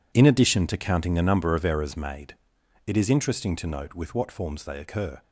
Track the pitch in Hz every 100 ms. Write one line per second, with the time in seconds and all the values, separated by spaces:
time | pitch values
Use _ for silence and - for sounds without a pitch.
0 | _ 117 143 131 120 101 82 98 - 90
1 | 90 85 90 98 82 82 85 76 73 80
2 | 71 71 71 - _ _ _ _ - 104
3 | 104 139 135 120 101 80 85 71 73 85
4 | 80 120 123 - 85 76 - 71 76 107
5 | 92 65 _